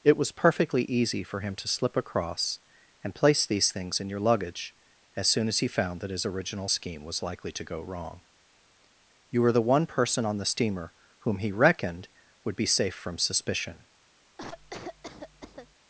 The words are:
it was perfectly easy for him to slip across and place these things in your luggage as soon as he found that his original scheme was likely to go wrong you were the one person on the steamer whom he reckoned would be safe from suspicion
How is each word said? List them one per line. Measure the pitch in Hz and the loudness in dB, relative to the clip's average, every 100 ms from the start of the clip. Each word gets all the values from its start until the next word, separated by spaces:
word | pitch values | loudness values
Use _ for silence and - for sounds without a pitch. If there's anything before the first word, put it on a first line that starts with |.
it | 151 147 | 8 6
was | 139 | 2
perfectly | - 170 - 165 131 | 4 4 4 0 0
easy | 120 120 113 101 | 0 0 0 -2
for | 90 98 | -6 -6
him | 98 98 | -6 -6
to | - | -6
slip | - 127 | -2 0
across | 135 - 101 85 87 - - _ - _ _ | -2 -2 -2 -2 -4 -4 -6 _ -20 _ _
and | 101 | -10
place | - 147 147 | 4 4 4
these | - 101 - | 0 2 0
things | 98 90 - | -2 -6 -4
in | 98 | -4
your | 101 | 0
luggage | 107 113 87 - - _ _ _ _ | 4 4 2 -8 -12 _ _ _ _
as | - 95 | -2 0
soon | - 110 | 2 0
as | 104 | 0
he | 127 | 0
found | - 92 90 | 0 -2 -4
that | 98 | -6
his | 92 | -4
original | 107 92 92 101 98 | -4 -4 -6 -6 -2
scheme | - 90 80 | -4 -4 -10
was | 78 - | -8 -6
likely | 92 90 87 | -6 -6 -8
to | - | -8
go | 82 82 | -8 -8
wrong | 85 90 80 82 _ _ _ _ _ _ _ _ _ _ _ | -8 -8 -10 -12 _ _ _ _ _ _ _ _ _ _ _
you | 120 | 4
were | 120 | 6
the | 117 | 6
one | 113 139 165 | 6 4 4
person | - 120 - | 0 0 2
on | 110 104 | 0 -2
the | |
steamer | 98 - 113 95 85 _ _ _ | -4 0 0 0 -8 _ _ _
whom | 123 95 | -2 -2
he | 107 | -2
reckoned | 98 147 170 90 85 104 _ _ _ | 4 4 4 -4 -6 -14 _ _ _
would | 113 98 | -6 -2
be | |
safe | 104 - 101 | 0 2 0
from | - 90 87 | -2 -8 -4
suspicion | - 92 - 95 - 80 - _ _ _ _ - - - - - - - - - 294 _ - - 240 _ | -2 -2 -2 -4 -6 -12 -20 _ _ _ _ -16 -14 -14 -14 -12 -12 -14 -18 -18 -20 _ -20 -20 -20 _